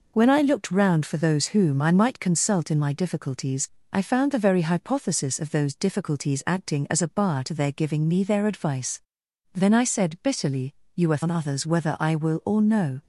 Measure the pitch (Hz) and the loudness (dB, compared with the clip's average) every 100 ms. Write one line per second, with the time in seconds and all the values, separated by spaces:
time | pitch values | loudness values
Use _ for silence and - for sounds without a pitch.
0 | _ 220 240 285 285 262 - 180 202 165 | _ 2 4 4 2 0 0 2 4 2
1 | 147 156 160 151 - 214 175 139 156 180 | 0 0 2 2 2 2 2 2 4 4
2 | 233 - 185 170 - 190 151 151 147 143 | 2 0 -2 0 0 0 0 0 0 -2
3 | 180 165 143 127 139 135 - - _ 196 | -4 -4 -6 -6 -4 -4 -6 -12 _ -4
4 | 185 247 285 269 202 185 160 175 - 277 | 0 0 0 2 2 2 2 -2 -2 -4
5 | - - 139 - 147 151 143 - 196 202 | -2 -2 -4 -4 -4 -2 -2 0 -2 -2
6 | 165 143 147 135 - 185 - 147 143 160 | -4 -4 -2 -2 -2 -4 -2 -4 -2 -2
7 | 165 - 202 139 131 151 143 143 156 151 | -2 0 0 -2 -4 -2 -2 -2 -2 0
8 | 156 180 196 202 208 190 160 131 123 - | 0 0 0 0 0 -2 -4 -4 -6 -10
9 | _ _ _ _ _ 185 190 226 247 - | _ _ _ _ _ 0 4 4 2 0
10 | 175 165 277 269 156 135 131 _ _ - | -2 -2 -4 -2 -2 -4 -6 _ _ -2
11 | 170 147 165 170 147 139 156 170 156 - | 0 2 0 -2 -4 -6 -2 -2 0 -2
12 | 156 156 160 160 - 214 214 220 156 131 | -2 0 -2 -4 -2 0 2 2 -2 -4